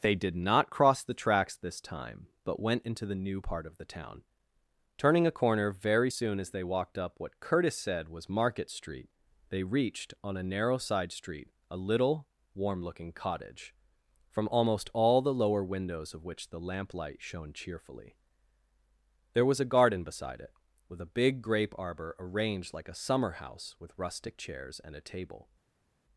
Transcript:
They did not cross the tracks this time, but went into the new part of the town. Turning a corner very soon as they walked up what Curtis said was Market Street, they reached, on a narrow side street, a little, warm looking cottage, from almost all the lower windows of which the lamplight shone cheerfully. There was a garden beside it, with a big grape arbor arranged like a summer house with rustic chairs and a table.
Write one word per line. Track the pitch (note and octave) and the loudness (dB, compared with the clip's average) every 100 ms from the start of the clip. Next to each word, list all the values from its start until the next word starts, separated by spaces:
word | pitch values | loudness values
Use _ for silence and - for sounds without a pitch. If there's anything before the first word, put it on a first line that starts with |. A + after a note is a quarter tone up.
They | A2 | 2
did | G2 F#2+ | 2 0
not | F2 F#2 A#2+ - | 0 4 4 2
cross | - C#3 C3 | 6 6 6
the | - | -2
tracks | - A#2 G#2 F#2 | -2 4 4 2
this | - F2+ - | -4 -8 -8
time, | - D2+ A#1 G#1+ - _ | -10 -8 -8 -12 -18 _
but | - - | -4 -2
went | A2 A#2+ | 0 0
into | A#2 A2+ | -2 -6
the | G2+ | -4
new | G2 G2 F#2+ | -2 -2 -2
part | - E2+ D#2+ | -2 -4 -6
of | E2+ | -14
the | |
town. | - F#2+ D2+ - _ _ _ _ _ _ _ - | -12 -10 -12 -14 _ _ _ _ _ _ _ 2
Turning | C#3+ E3+ E3 | 6 6 4
a | |
corner | - A#2+ G#2+ G#2 | 4 4 4 2
very | G2 G#2+ A2 B2+ | 0 4 4 4
soon | - A2+ G2 | 0 -2 -2
as | F#2 | -4
they | G2 | -6
walked | F2+ F#2 F2+ - | -2 -2 -2 -6
up | F2+ _ | -8 _
what | - _ | -12 _
Curtis | - E3+ E3+ | 0 2 2
said | - - F2 D#2+ | 0 -4 -4 -4
was | E2 - | -12 -4
Market | G2+ A#2+ G#2+ - | 2 2 0 -8
Street, | - - C2+ - _ _ _ _ | -10 -12 -12 -14 _ _ _ _
they | F#2+ | -4
reached, | F#2+ C3+ A#2 - - - | 0 0 0 -4 -14 -10
on | G2+ F#2+ | -8 -4
a | |
narrow | F#2 F#2+ A#2 B2+ | -2 0 0 0
side | - G2+ F2 | 0 -2 -2
street, | - - D2+ - _ _ | -8 -10 -12 -14 _ _
a | F#2 | -6
little, | F#2+ A#2 B2+ D#3 C#3+ _ _ | 0 4 4 2 -4 _ _
warm | G2 G2+ F#2 | -4 -2 -2
looking | F2 - E2+ | -6 -8 -12
cottage, | - G2 E2 G1+ - - _ _ _ _ _ _ | -6 -4 -4 -8 -16 -20 _ _ _ _ _ _
from | - G#2+ | -4 0
almost | A#2+ A#2 G#2+ - | 4 4 2 0
all | A#2 A2+ B2+ | 4 6 6
the | C3+ | 4
lower | C3 G#2 G#2 | 2 4 2
windows | F#2 F#2+ F#2 E2 D2+ | 0 -2 -2 -4 -8
of | E2 | -10
which | F2 D#2+ - | -10 -10 -10
the | E2+ | -8
lamplight | F2 F#2+ G2 F2+ D2+ - | -6 -6 -6 -6 -8 -8
shone | - F2 D#2 | -10 -10 -10
cheerfully. | - - E2+ - B1 G#1+ _ _ _ _ _ _ _ _ _ _ _ _ | -10 -10 -10 -12 -18 -18 _ _ _ _ _ _ _ _ _ _ _ _
There | A#2 | 2
was | B2+ C3+ | 4 2
a | |
garden | B2+ B2+ B2 F#2+ | 4 8 8 6
beside | D#2+ - C2 B1+ | -4 -8 -10 -10
it, | - _ _ _ _ | -14 _ _ _ _
with | F2 | -12
a | E2+ | -6
big | - B2+ C3 | 4 4 2
grape | A2 G#2+ G#2+ - | 0 2 2 -2
arbor | F2+ E2 E2 - | -8 -6 -10 -8
arranged | F2+ G2 A2 G2 F2+ | -4 0 0 -2 -6
like | E2 E2+ | -12 -12
a | |
summer | F2 - C3 A2 | -10 0 2 0
house | F2 C2 - - - | -4 -12 -14 -16 -16
with | E2+ - | -18 -6
rustic | F2 - A#2 - | -6 -6 -12 -12
chairs | - C2+ C2+ - | -12 -10 -12 -14
and | D2+ D2+ | -14 -16
a | |
table. | - F#2 F#2 - - _ _ _ _ _ _ | -12 -10 -10 -12 -20 _ _ _ _ _ _